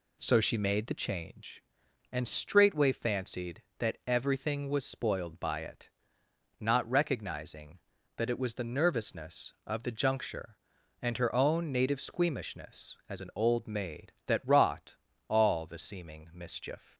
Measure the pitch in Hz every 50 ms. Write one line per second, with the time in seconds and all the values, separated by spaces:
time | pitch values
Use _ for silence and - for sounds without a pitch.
0 | _ _ _ _ - - 131 113 110 - 117 107 101 101 101 107 117 - - -
1 | - - 101 87 82 87 - - - - - - _ _ _ _ _ _ _ _
2 | _ _ - 123 123 - - - - - - 202 202 202 196 151 143 135 127 -
3 | - 117 104 98 95 - - 92 90 90 82 - _ _ _ _ 113 113 - _
4 | _ - 123 123 127 139 135 131 - 151 147 143 143 139 143 143 - - - _
5 | 123 110 98 95 87 85 85 - - 80 78 78 80 - - _ - _ _ _
6 | _ _ _ _ _ _ _ _ _ _ _ _ 104 110 117 123 113 113 127 139
7 | 156 - 135 110 104 92 78 76 78 - - 78 76 73 - - _ _ _ _
8 | _ _ _ - 113 117 123 - 127 120 - - 120 117 120 135 160 175 147 113
9 | 107 - - 82 78 78 - - - - _ _ _ - - 117 117 123 113 -
10 | - 135 135 131 - - - 78 - - - _ _ _ _ _ _ _ _ _
11 | - 120 113 - 123 113 - 123 135 147 160 170 170 156 131 127 127 131 143 -
12 | - - - - 175 175 143 95 85 - - 78 78 - - - - - - _
13 | _ - 101 92 98 90 _ - 110 117 120 120 107 107 107 104 98 85 78 80
14 | - - _ _ _ - 113 110 - 123 139 143 120 82 73 - _ - - _
15 | _ _ _ _ _ _ 110 110 110 104 90 82 82 82 80 82 - - 101 92
16 | 85 80 78 78 78 80 82 90 87 82 - - - 85 80 - - - _